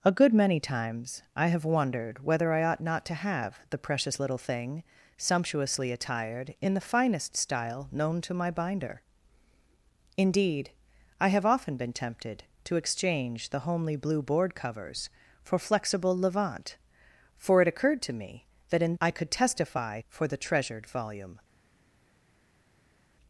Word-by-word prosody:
A 195 - +8
good 270 +5 +8
many 200 -6 +6
times 120 -2 -5
I 160 +3 +3
have 170 -1 +1
wondered 130 -6 -1
whether 160 +1 +3
I 160 0 +3
ought 165 0 +1
not 160 0 -2
to 175 - -5
have 195 +4 -3
the 145 - -4
precious 140 -1 -1
little 135 -2 -2
thing 130 +4 -5 0.3
sumptuously 145 -7 +1
attired 120 +3 -5
in 195 0 +1
the 195 - 0
finest 240 - +1
style 120 +4 -2
known 155 +4 0
to 180 +3 -6
my 175 0 -1
binder; 175 +3 -4 1.1
indeed, 190 -6 +2 0.5
I 195 - +5
have 200 +1 +3
often 220 - +3
been 120 -1 -5
tempted 115 -3 -8 0.2
to 175 - -1
exchange 140 -8 -1
the 140 +4 -3
homely 165 -3 -1
blue 150 +1 -1
board 170 +7 +1
covers 110 -4 -7 0.3
for 185 - 0
flexible 185 -2 +2
levant, 190 +2 -1 0.6
for 185 -1 +6
it 180 - +6
occurred 265 - +2
to 140 - -3
me 115 +2 -12 0.2
that 170 -1 +4
in 170 0 +2
I 165 0 +4
could 170 -2 -6
testify 145 - +1
for 160 - -2
the 140 - -4
treasured 125 -7 -1
volume. 105 -8 -8
155 Hz, 145 wpm, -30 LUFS, 125-180 Hz, 1.1 s, A